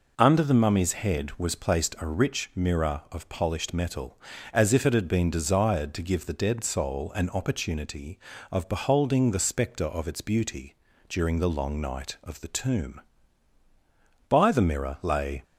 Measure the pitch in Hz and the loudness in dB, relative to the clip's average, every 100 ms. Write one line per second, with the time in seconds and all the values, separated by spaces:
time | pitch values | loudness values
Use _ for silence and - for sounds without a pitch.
0 | _ - 120 160 147 123 110 101 90 - | _ 4 6 6 6 6 6 4 2 0
1 | 104 76 71 - 87 - - 85 80 - | -2 -2 -4 -4 -4 -2 0 0 0 -4
2 | 80 80 139 - - 95 90 85 78 71 | -6 0 0 0 -8 0 2 2 0 -2
3 | - 85 - - 85 80 - 87 87 - | -8 -14 -12 -2 -2 -2 -4 -4 -4 -4
4 | 64 _ - - - - 107 127 139 117 | -10 _ -18 -18 -2 2 4 4 4 0
5 | 82 92 87 80 76 95 110 90 73 - | 2 2 2 0 2 2 4 0 -4 -8
6 | 85 90 - 78 101 117 - - 69 67 | -4 -4 -4 -2 -2 -2 -4 -2 -2 -4
7 | 73 - 87 95 - - - 78 73 71 | -6 -4 -2 -2 -4 -4 -4 -4 -6 -10
8 | 73 95 - - - 92 - 101 - 143 | -12 -14 -18 -20 -6 -6 -2 -4 2 2
9 | 139 131 127 92 - - - - 80 82 | 4 4 4 2 -2 -2 -4 -2 -4 -2
10 | 80 78 - 110 110 69 65 _ _ _ | -6 -6 -2 0 0 -8 -14 _ _ _
11 | _ 92 82 82 90 73 69 73 71 65 | _ -2 0 2 0 0 -2 -2 -4 -6
12 | 69 - - - - - 131 120 67 - | -10 -14 -14 -12 -8 -6 -2 -2 -4 -12
13 | _ _ _ _ _ _ _ _ _ _ | _ _ _ _ _ _ _ _ _ _
14 | _ _ _ 143 208 156 87 71 67 71 | _ _ _ 4 4 4 2 2 -4 -4
15 | 85 73 71 71 _ | -2 -2 -2 -6 _